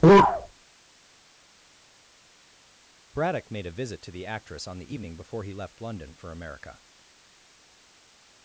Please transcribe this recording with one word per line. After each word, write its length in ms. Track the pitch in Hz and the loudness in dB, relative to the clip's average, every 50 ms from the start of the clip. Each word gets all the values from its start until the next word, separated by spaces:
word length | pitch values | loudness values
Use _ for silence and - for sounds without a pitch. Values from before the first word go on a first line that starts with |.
| - 165 202 196 - - - - - - - - - - - - - - - - - - - - - - - - - - - - - - - - - - - - - - - - - - - - - - - - - - - - - - - - - - - | 12 12 12 12 10 8 2 -2 -8 -14 -20 -20 -20 -20 -20 -20 -20 -20 -20 -20 -20 -20 -20 -20 -20 -20 -20 -20 -20 -20 -20 -20 -20 -20 -20 -20 -20 -20 -20 -20 -20 -20 -20 -20 -20 -20 -20 -20 -20 -20 -20 -20 -20 -20 -20 -20 -20 -20 -20 -20 -20 -12 -6
Braddock 380 | 143 156 180 170 120 - - | -4 -2 -2 -2 -4 -8 -8
made 160 | 113 104 92 | -10 -8 -8
a 40 | 87 | -8
visit 300 | 82 107 131 117 98 80 | -8 -8 -10 -10 -10 -14
to 80 | - - | -14 -14
the 160 | 85 90 87 | -14 -14 -10
actress 420 | 98 110 104 - - 80 71 - | -10 -10 -10 -10 -14 -14 -14 -12
on 120 | - 92 92 | -12 -12 -14
the 160 | 80 - | -12 -12
evening 240 | 147 127 101 82 82 | -12 -12 -12 -12 -14
before 260 | 82 87 - - 113 | -16 -14 -12 -12 -10
he 140 | 98 101 95 | -10 -10 -10
left 260 | 101 98 87 - - | -12 -12 -14 -14 -14
London 320 | 113 113 113 92 73 67 80 | -12 -12 -12 -12 -14 -16 -18
for 180 | - - 87 | -18 -16 -14
America. 500 | 82 85 85 80 73 - - - - - - - - - - - - - - - - - - - - - - - - - - - - - - - - - - - - - | -14 -12 -14 -14 -14 -16 -18 -20 -20 -20 -20 -20 -20 -20 -20 -20 -20 -20 -20 -20 -20 -20 -20 -20 -20 -20 -20 -20 -20 -20 -20 -20 -20 -20 -20 -20 -20 -20 -20 -20 -20 -20